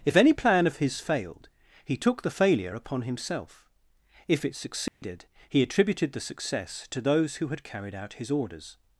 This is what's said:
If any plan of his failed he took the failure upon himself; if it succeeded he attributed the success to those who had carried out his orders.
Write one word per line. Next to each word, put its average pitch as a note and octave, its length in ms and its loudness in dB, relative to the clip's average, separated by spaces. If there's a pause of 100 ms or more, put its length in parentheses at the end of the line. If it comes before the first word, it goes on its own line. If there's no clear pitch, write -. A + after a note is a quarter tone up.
If C#3+ 140 4
any C#4 160 8
plan F#3+ 340 4
of E3 120 0
his C3+ 220 -2
failed G#2+ 500 -6 (340)
he C3+ 140 -4
took B3 240 0
the E3 80 -4
failure B2 480 2
upon B2 300 -6
himself; A#2+ 680 -8 (580)
if D#3 160 2
it C3+ 100 -4
succeeded - 720 -10 (240)
he C#3+ 140 4
attributed F3+ 500 2
the A#2 80 -8
success - 720 -8
to C3 100 -6
those D3 360 2
who D#3 120 -4
had C#3+ 160 -8
carried G2+ 320 -10
out G2+ 160 -12
his A2+ 180 -10
orders. G#2 480 -4 (220)